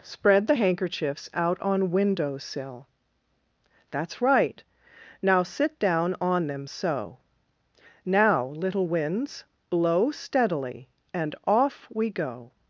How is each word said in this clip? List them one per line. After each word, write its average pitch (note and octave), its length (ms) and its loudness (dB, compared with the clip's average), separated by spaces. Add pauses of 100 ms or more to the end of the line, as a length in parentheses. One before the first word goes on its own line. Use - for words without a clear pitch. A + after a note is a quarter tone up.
"Spread G3+ 440 2
the D4+ 80 4
handkerchiefs F3+ 800 -2
out E3+ 260 0
on F#3+ 320 0
window F3+ 460 0
sill. C3+ 480 -10 (1040)
That's D#3 320 -6
right! A#3+ 400 2 (600)
Now F#3+ 200 4
sit C#4+ 380 -2
down F3 420 0
on F3+ 260 0
them C#3 200 -8
so! C3 520 -4 (880)
now, F#3+ 400 4
little F3+ 420 -2
Winds, E3+ 560 -2 (260)
blow F3 420 2
steadily D3+ 760 -2 (260)
and D#3 200 -2 (120)
off B3 460 2
we A3 180 -2
go!" B2 400 -8 (200)